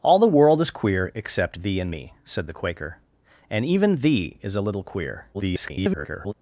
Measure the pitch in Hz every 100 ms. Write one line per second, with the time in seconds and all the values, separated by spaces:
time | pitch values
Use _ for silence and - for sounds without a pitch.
0 | 143 190 226 147 147 156 160 - 107 95
1 | 92 110 - - 85 82 98 92 90 82
2 | 60 _ - - 80 80 87 85 76 -
3 | _ _ _ _ _ 107 135 190 208 170
4 | 147 127 80 - 101 101 101 98 92 98
5 | 71 50 - 98 98 90 - 73 95 80
6 | 73 78 95 -